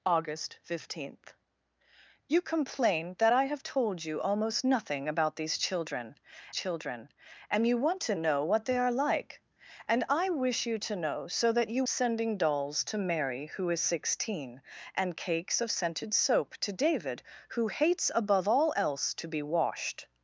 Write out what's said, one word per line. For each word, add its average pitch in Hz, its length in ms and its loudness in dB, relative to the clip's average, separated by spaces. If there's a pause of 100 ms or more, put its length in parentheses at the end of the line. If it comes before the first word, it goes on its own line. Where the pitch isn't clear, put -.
August 165 600 0
fifteenth - 680 -8 (960)
You 339 140 4
complain 202 760 0
that 226 140 6
I 254 120 6
have 277 180 -4
told 208 400 0
you 156 200 -2
almost 214 420 0
nothing 151 460 2
about 156 260 2
these 156 220 -4
children 143 580 -4 (360)
children, 151 580 -4 (380)
and 220 180 4
you 240 120 4
want 339 240 0
to 208 120 0
know 156 300 2
what 214 220 2
they 254 100 0
are 247 140 2
like. 247 500 -2 (480)
And 240 180 2
I 339 220 2
wish 254 380 0
you 226 100 -2
to 208 200 -4
know, 151 320 -4
so 233 240 2
that 220 180 0
you 254 180 0
sending 226 500 0
dolls 147 480 0
to - 100 -6
Mary 151 520 -2
who 180 200 -4
is 170 140 0
sixteen, 139 800 -4 (340)
and 185 180 0
cakes - 460 -2
of 233 100 -2
scented 170 440 -4
soap 196 480 2
to 202 100 -4
David 180 500 0 (280)
who 233 180 0
hates 339 460 2
above 202 340 4
all 277 300 4
else 151 380 0
to - 120 -8
be 156 140 -2
washed. 147 680 -2 (160)